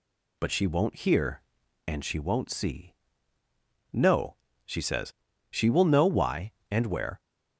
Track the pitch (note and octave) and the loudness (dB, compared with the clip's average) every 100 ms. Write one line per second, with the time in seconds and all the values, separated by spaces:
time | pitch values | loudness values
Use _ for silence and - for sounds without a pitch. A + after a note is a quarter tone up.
0 | _ _ _ _ E2 - G2 E2 G#2+ - | _ _ _ _ -6 -2 0 0 -2 -2
1 | G3 C3+ C2+ C#2 _ _ _ _ - D2 | 2 2 2 -8 _ _ _ _ -8 -8
2 | - D#2+ D2+ A#2 - - F#2 C2+ - _ | -6 -6 -2 -2 -4 -6 -6 -6 -16 _
3 | _ _ _ _ _ _ _ _ _ - | _ _ _ _ _ _ _ _ _ 2
4 | F3 A#2 - _ _ _ - E2+ - B1 | 4 2 -2 _ _ _ -10 -8 -4 -6
5 | G1+ _ _ _ _ - A2+ C#3 F#3 C#3+ | -6 _ _ _ _ 0 2 4 6 6
6 | F3 B2+ B1+ D2 G2+ _ _ G#2+ A2+ D#2+ | 4 2 0 -2 -10 _ _ -2 -2 -4
7 | G#1+ F#2 _ _ _ | -6 -10 _ _ _